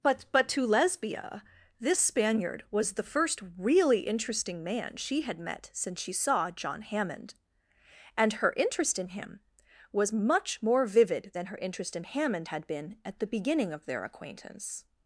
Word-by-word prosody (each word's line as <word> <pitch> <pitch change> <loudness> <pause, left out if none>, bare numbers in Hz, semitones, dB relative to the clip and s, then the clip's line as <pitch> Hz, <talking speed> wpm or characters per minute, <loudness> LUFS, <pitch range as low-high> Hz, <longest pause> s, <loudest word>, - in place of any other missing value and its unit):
But 275 -3 +3
but 265 -1 +5
to 270 -3 +1
Lesbia 340 +12 +1 0.4
this 335 +10 +2
Spaniard 220 - +3
was 210 -1 0
the 220 - -3
first 315 +10 +1 0.2
really 250 - +5
interesting 220 -6 -2
man 225 +6 -5
she 275 +5 -1
had 175 - -6
met 170 - -9
since 180 -2 -4
she 185 - -5
saw 185 -4 +2
John 180 +4 -6
Hammond; 210 -2 -5 0.8
and 220 -1 +5
her - - +2
interest 360 - +2
in 185 -1 -5
him 205 +1 -12 0.5
was 205 +1 +1
much 330 - +1
more 250 +4 +4
vivid 225 0 +4
than 175 0 -5
her 205 +2 -11
interest 185 -1 -6
in 170 - -9
Hammond 225 - -2
had 155 -1 -7
been 155 +8 -8
at 195 +2 -11
the 220 - -1
beginning 230 - 0
of 150 - -11
their - - -4
acquaintance. - - -11
220 Hz, 165 wpm, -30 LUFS, 190-265 Hz, 0.8 s, but